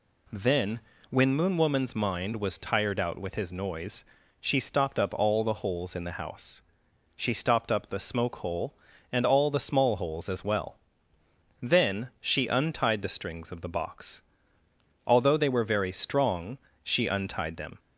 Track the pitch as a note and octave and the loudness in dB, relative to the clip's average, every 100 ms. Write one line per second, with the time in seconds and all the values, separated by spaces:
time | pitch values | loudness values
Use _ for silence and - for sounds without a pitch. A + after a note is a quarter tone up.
0 | _ _ _ G#2 A#2 C#3+ G2+ A#2 - _ | _ _ _ 0 2 4 2 -4 -8 _
1 | - C3 C3 C#3 F3+ F3 D#3 C3+ C3 A2 | -2 2 4 4 2 2 2 2 0 0
2 | G#2 F2 F#2+ A2 G2+ - - A2 G#2+ G2 | 0 0 -4 -2 -2 -4 0 0 2 0
3 | F2 - F#2+ - F#2 F#2 G2 E2 F#2 - | -2 -4 -6 -4 -4 -4 -4 -4 -8 -10
4 | - _ _ _ - C#3 - C#3+ C3+ - | -12 _ _ _ -2 0 2 0 0 0
5 | G2+ - G#2+ A2 A2 G#2+ G2+ F2 F2 F2 | 0 2 2 2 0 -2 -2 -4 -4 -6
6 | F2 E2+ D#2+ - - - _ _ _ _ | -6 -6 -8 -8 -12 -12 _ _ _ _
7 | _ - - A2+ - A#2 - G#2+ - G2 | _ -6 -2 0 2 2 2 -2 -2 -4
8 | - B2 A#2+ - F2+ E2+ B2 _ _ - | -2 0 -2 -2 -4 -4 -4 _ _ -20
9 | _ B2 B2 C3+ D3 C#3+ - C3 C3 F#2+ | _ 0 4 4 4 0 2 2 2 2
10 | E2+ D#2+ - F#2 G2+ G#2 - - _ _ | -2 -4 -4 -4 0 -2 -2 -14 _ _
11 | _ _ _ _ _ _ A#2+ F3 B2 G2 | _ _ _ _ _ _ 2 4 4 0
12 | C3 _ - - B2+ B2+ D#3+ - B2 G#2+ | -6 _ -2 0 2 2 0 0 0 0
13 | G2 - F#2 E2 D#2+ E2+ E2+ E2+ D#2+ - | -2 -6 -6 -8 -10 -10 -4 -4 -4 -8
14 | - - _ _ _ _ _ _ _ _ | -12 -12 _ _ _ _ _ _ _ _
15 | - A#2+ C3 D3+ C#3+ B2 G#2+ G#2 F#2 - | 4 6 6 4 2 2 2 2 2 -2
16 | - C#3 C3 F2 F2 C3+ _ _ - - | -2 2 2 0 -6 -12 _ _ -4 -2
17 | G2+ G2 G2 - D#2+ D#2+ D#2 - _ | 0 0 -2 -4 -6 -6 -12 -12 _